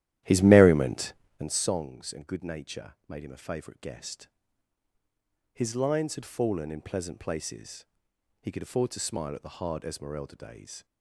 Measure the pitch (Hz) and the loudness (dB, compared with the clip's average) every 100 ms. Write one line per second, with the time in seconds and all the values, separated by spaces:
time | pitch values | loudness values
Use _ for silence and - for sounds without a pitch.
0 | _ _ - 95 98 101 95 76 64 53 | _ _ 0 6 10 12 12 10 0 -6
1 | - - _ _ 76 - - 90 71 64 | -10 -14 _ _ -8 -4 -4 -4 -8 -14
2 | - 69 76 90 87 78 69 - - - | -16 -16 -10 -8 -8 -12 -12 -14 -16 -20
3 | - 76 73 65 - 80 - - 76 60 | -16 -14 -14 -16 -10 -10 -10 -14 -14 -14
4 | - - - _ _ _ _ _ _ _ | -16 -18 -20 _ _ _ _ _ _ _
5 | _ _ _ _ _ - 117 123 135 151 | _ _ _ _ _ -8 -6 -2 -2 0
6 | 156 - - - 117 92 76 78 - 98 | -2 -8 -12 -4 -2 -2 -6 -10 -6 -6
7 | 87 69 - 80 - 55 55 - - _ | -6 -10 -8 -6 -8 -14 -16 -20 -20 _
8 | _ _ _ _ - 92 87 127 123 - | _ _ _ _ -10 -10 -6 -2 -2 -4
9 | - 95 76 73 - - 87 78 - - | -8 -6 -8 -10 -14 -10 -6 -6 -8 -10
10 | 71 76 69 - 57 55 50 - _ _ | -10 -10 -10 -14 -18 -18 -18 -20 _ _